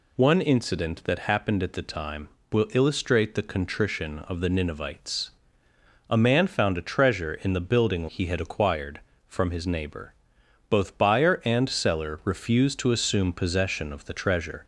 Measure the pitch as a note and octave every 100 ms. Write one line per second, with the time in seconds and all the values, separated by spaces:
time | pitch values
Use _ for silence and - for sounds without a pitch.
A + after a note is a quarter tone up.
0 | _ - C3 F3+ D#3 B2 - F2 E2 E2
1 | - F2+ - G#2 - G2+ F#2 - - E2
2 | D2+ D2+ D2+ _ _ G#2+ - B2+ C#3 D3
3 | - A#2+ G#2+ - - G2+ F2+ - G2+ -
4 | D#2+ D2+ - F2+ F2+ F#2 F2 D2+ D2 D2+
5 | - - - _ _ _ _ _ _ _
6 | - A2+ A#2 C#3+ F#3 - G2+ F2 - -
7 | C3+ F#2+ D#2+ - G2 F#2 F2+ A#2+ A2+ F2+
8 | D#2+ - F2 E2 E2 - G2+ D#2+ C#2+ D2+
9 | _ _ _ - F2+ E2+ F2 E2+ D2 -
10 | - _ _ _ _ _ _ G#2+ F#2+ _
11 | G#2 A#2 E3 F3+ A#2 A#2 C3 - G#2+ E2
12 | D#2 D#2 G2 F2+ - A#2 C3+ - B2+ A#2
13 | - G#2+ F#2 F2 F#2 F#2 F#2+ - D2+ D2
14 | - - G#2 F2+ E2+ D2